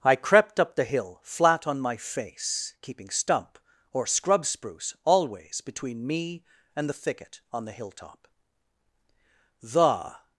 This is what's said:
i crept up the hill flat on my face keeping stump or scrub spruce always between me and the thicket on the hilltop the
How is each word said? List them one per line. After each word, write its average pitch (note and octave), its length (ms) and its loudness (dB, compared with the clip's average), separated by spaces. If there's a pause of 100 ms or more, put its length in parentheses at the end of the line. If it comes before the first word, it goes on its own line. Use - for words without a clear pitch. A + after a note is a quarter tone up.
i C3+ 120 6
crept - 440 4
up E3+ 160 0
the C#3 80 2
hill G#2 380 -4
flat E3 460 2
on C#3+ 120 -2
my B2 160 -4
face - 840 -8
keeping - 280 -14
stump - 500 -2 (340)
or B2+ 140 -2
scrub F#3 380 2
spruce - 500 -8 (100)
always C3+ 560 0
between A#2+ 460 -8
me E3+ 360 -6 (320)
and D3 140 -4
the C#3+ 40 -4
thicket - 500 -10 (100)
on A#2 140 -8
the G#2 80 -14
hilltop G2 540 -16 (1300)
the A#2 580 2 (180)